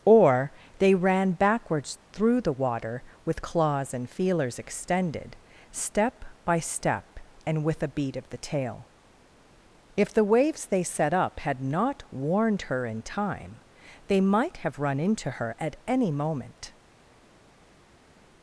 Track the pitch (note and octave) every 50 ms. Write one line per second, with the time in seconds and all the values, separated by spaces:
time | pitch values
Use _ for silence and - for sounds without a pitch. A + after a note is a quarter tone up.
0 | - G3 A3 A3+ F#3+ C#3+ B2+ B2+ C3+ D3 - - - - - - G3 G3 G3 F3+
1 | F3 F#3+ F#3 F#3 F#3+ F#3+ F3 - G3 G3+ A3 A#3 - - E3 D3 C3+ - - -
2 | _ _ - F3+ G#3 A3+ A#3+ B3+ A3+ F3 C3+ B2 C3 B2+ A#2 A2+ - A2+ A#2 B2+
3 | - - - - - E3 D#3+ - - - - E3+ D#3 D3+ C#3+ C#3 C3+ - - B2
4 | B2 A#2+ - - F#3 F#3 F#3 E3 C#3 B2 A#2 - - - - - - - F3 F#3
5 | F#3 E3 B2 G2+ - - - - - - - - - - - - - - _ G#3
6 | G#3 B3+ - - - - - - - F3+ E3+ E3+ - - - - - D#3+ A#2+ G2
7 | - - _ - - - - - - D#3 D#3 D#3 D3+ D#3+ D#3 - E3 C#3 - D3+
8 | C#3+ C3+ C3 C3 - - - - - - D#3 C#3+ C3 A#2 G#2 G#2 A#2 _ _ _
9 | _ - - _ _ _ - - - _ - - - - - - _ - - -
10 | G3+ - - A3 G#3+ G3 A3 A#3+ C#4 D#4 D#4 - - - G#3 F#3 F3 - - -
11 | D#3+ D3 F3 F#3 D#3 A2 - - - D3+ C#3 B2+ C3+ C3+ C#3+ F3 A3 C4+ C#4 -
12 | - - - C3 C3+ D3+ F3+ G#3 A3+ A3+ G#3 F3+ - - C#3 B2+ B2 A2+ A2 A2
13 | - - - G3+ G#3 G3 C3 - F2+ F2 G#2+ - - - - - - - - -
14 | - - G3+ F#3+ F#3+ G3 G3 G#3+ C4+ F4+ - - - D#3+ - - D3 C#3+ C#3 C3+
15 | D#3 G3 A3 - - D3 B2 - A#2+ A2+ A2+ - D#3+ D#3 - - - - B3+ C4
16 | B3 F3+ D3 C#3+ D3 D#3 D#3+ C3 A2+ A2+ - _ - - - - _ _ _ _
17 | - _ - - - - - - - - - _ - - - - - _ - _
18 | _ - - - - - - _